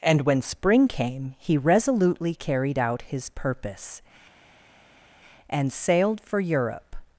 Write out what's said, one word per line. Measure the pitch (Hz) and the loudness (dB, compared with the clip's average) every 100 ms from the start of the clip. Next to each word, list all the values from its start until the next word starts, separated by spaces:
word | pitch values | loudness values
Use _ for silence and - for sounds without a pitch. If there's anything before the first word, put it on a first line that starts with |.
And | 160 156 | 4 4
when | 135 135 | 4 2
spring | - - - 240 269 | 0 -2 2 4 4
came | - 123 131 135 131 | 0 -4 -4 -10 -8
he | - 151 | 0 2
resolutely | 139 196 240 240 180 - 170 | 4 4 2 2 2 2 -4
carried | 170 - 131 135 135 | -6 -4 -2 0 0
out | 117 120 | -2 -4
his | - 139 - | -6 -10 -10
purpose, | - - - 101 95 - - _ - - _ _ _ _ _ _ _ _ _ - - - | -6 -6 -6 -8 -12 -18 -20 _ -20 -20 _ _ _ _ _ _ _ _ _ -20 -20 -6
and | 143 135 | -2 -2
sailed | - - 175 202 214 | -2 0 2 2 -2
for | - 208 | -4 -4
Europe. | 180 147 117 - _ - - | 0 0 -2 -6 _ -14 -12